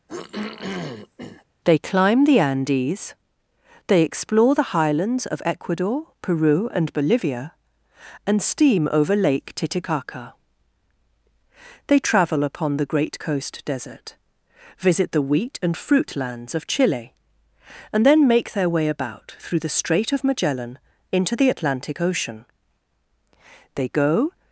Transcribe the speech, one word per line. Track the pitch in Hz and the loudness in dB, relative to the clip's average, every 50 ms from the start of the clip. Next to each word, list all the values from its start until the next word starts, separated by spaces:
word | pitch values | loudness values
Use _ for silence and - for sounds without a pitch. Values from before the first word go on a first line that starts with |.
| _ _ - - - - - 214 208 220 - - - 190 196 185 165 147 120 107 - _ _ - - - - - _ _ _ _ _ | _ _ -14 -14 -12 -10 -10 -8 -8 -8 -10 -12 -10 -8 -8 -8 -8 -8 -10 -12 -16 _ _ -18 -18 -16 -18 -20 _ _ _ _ _
They | - 165 147 | 2 2 2
climb | - - - 190 185 196 226 262 285 | 0 -2 0 2 2 4 4 4 4
the | 302 277 208 | 6 6 4
Andes; | 156 139 135 135 135 143 139 131 127 135 185 - - - - _ _ _ _ _ _ _ _ _ _ _ - _ _ | 4 2 0 -2 0 0 0 0 0 -2 -4 -6 -10 -18 -18 _ _ _ _ _ _ _ _ _ _ _ -20 _ _
they | - 208 175 165 | 2 4 4 4
explore | - - - - - 214 214 226 254 285 | 2 -2 -10 -6 0 4 4 4 4 4
the | 302 269 - - | 2 0 0 0
highlands | 170 156 151 151 151 185 220 254 254 - | 0 2 2 2 0 0 -2 -2 -4 -4
of | - - - - | -6 -8 -4 -4
Ecuador, | 170 165 - - - 170 165 180 196 240 294 320 _ _ _ | -4 -4 -4 -4 -6 -4 -2 -2 -2 -2 -4 -6 _ _ _
Peru, | - - 175 156 156 156 147 170 220 233 - | -4 -2 0 2 4 4 4 2 0 -2 -2
and | 180 160 147 _ | -2 -2 -2 _
Bolivia, | 156 143 151 220 247 - 151 127 120 131 165 _ _ _ _ _ _ _ _ _ _ - - - - _ | -2 2 2 2 2 0 -4 -4 -6 -10 -12 _ _ _ _ _ _ _ _ _ _ -20 -20 -20 -8 _
and | - 214 208 - | 0 0 0 0
steam | - - - 311 285 226 180 151 - | -4 0 4 4 4 6 4 2 2
over | - 156 151 156 202 | 2 2 2 2 2
Lake | 208 196 151 135 - _ - - | 2 2 2 2 0 _ -8 -8
Titicaca. | - - - - 185 175 - 165 139 - - - 127 120 123 - _ _ _ _ _ _ _ _ _ _ _ _ _ _ _ _ _ _ _ _ _ _ _ _ - - - - _ _ | -6 -6 -4 -4 -6 -4 -2 -4 -4 -4 -8 -14 -14 -14 -14 -18 _ _ _ _ _ _ _ _ _ _ _ _ _ _ _ _ _ _ _ _ _ _ _ _ -20 -20 -20 -20 _ _
They | - 285 285 | 2 2 2
travel | - - - 202 175 - 160 147 147 | 2 2 2 2 2 2 0 -2 -2
upon | 143 - - 160 147 143 | -2 -4 -4 -2 -2 0
the | 143 147 | -2 -2
great | - - 147 151 147 - - | 0 0 -2 -2 -2 -6 -10
coast | - 170 151 139 - - - - _ | -6 -4 -4 -4 -6 -8 -14 -10 _
desert, | 151 139 127 - 127 113 - _ - - _ _ _ _ _ _ _ _ _ - - - | -6 -6 -6 -8 -14 -16 -16 _ -20 -20 _ _ _ _ _ _ _ _ _ -20 -20 -18
visit | _ - 185 165 - 180 - - | _ 2 2 2 2 0 0 0
the | 156 | -2
wheat | 139 135 147 151 233 254 - - - | 2 2 0 0 0 -4 -6 -4 -2
and | 170 165 | -2 -2
fruit | - - - 285 269 - - - | -4 0 2 2 2 2 0 -4
lands | 143 131 123 120 120 120 117 - | -6 -6 -6 -8 -10 -12 -6 -6
of | 160 - | -6 -6
Chile, | - - - 269 208 143 120 113 123 _ _ _ _ _ _ _ _ _ _ _ - - - - - - | -4 0 2 2 2 2 -2 -6 -14 _ _ _ _ _ _ _ _ _ _ _ -20 -20 -20 -16 -4 0
and | 214 220 | 4 4
then | 269 302 311 294 | 6 6 6 6
make | 247 233 240 - - - | 6 4 4 2 0 -4
their | 208 185 175 | -2 0 0
way | 170 165 156 151 | 0 0 0 -2
about | 151 - 135 117 - - _ - - - | -2 -4 -6 -8 -8 -14 _ -20 -20 -20
through | - - 180 160 | -8 -4 -2 -2
the | - 156 - | -2 -2 -4
Strait | - - - 165 185 226 - | -4 -2 0 0 0 0 0
of | 277 262 - | -2 0 0
Magellan | 269 262 - 185 151 135 127 120 120 127 - _ _ _ _ _ _ - | -2 0 0 -2 -2 -2 -4 -8 -10 -12 -18 _ _ _ _ _ _ 0
into | 185 185 - 240 | 0 0 0 0
the | 220 277 262 | 2 2 2
Atlantic | - - 165 147 135 127 - - 143 - | 2 2 -2 -2 -2 -2 -4 -8 -4 -2
Ocean. | 170 180 180 - - - 110 110 113 _ _ _ _ _ _ _ _ _ _ _ _ _ _ _ _ _ _ _ _ - - - _ _ _ | -2 -2 -2 -2 -6 -8 -10 -14 -16 _ _ _ _ _ _ _ _ _ _ _ _ _ _ _ _ _ _ _ _ -20 -20 -20 _ _ _
They | - 135 | -4 -4
go | 123 - 156 143 147 156 208 277 349 _ _ _ _ | -2 0 0 2 2 2 2 0 -2 _ _ _ _